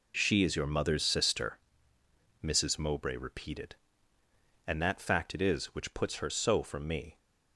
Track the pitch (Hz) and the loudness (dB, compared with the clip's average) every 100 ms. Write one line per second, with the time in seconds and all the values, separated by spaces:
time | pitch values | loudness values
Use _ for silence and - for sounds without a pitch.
0 | _ - - 104 87 78 71 76 76 78 | _ -2 4 6 4 2 0 2 2 2
1 | - - - - 57 - _ _ _ _ | 2 2 2 0 -4 -6 _ _ _ _
2 | _ _ _ _ 78 73 71 - 76 71 | _ _ _ _ 0 0 0 -2 0 -2
3 | 67 62 64 - - - - - _ _ | -4 -6 -10 -10 -10 -8 -10 -16 _ _
4 | _ _ _ _ _ _ - 78 87 98 | _ _ _ _ _ _ -6 0 0 0
5 | - 90 - 76 95 78 - 76 - - | 0 0 0 0 2 2 -2 -8 -8 -4
6 | 101 - 78 - - 98 73 73 76 80 | -4 -2 -4 -2 2 2 0 -6 -4 -4
7 | - - _ _ _ | -6 -18 _ _ _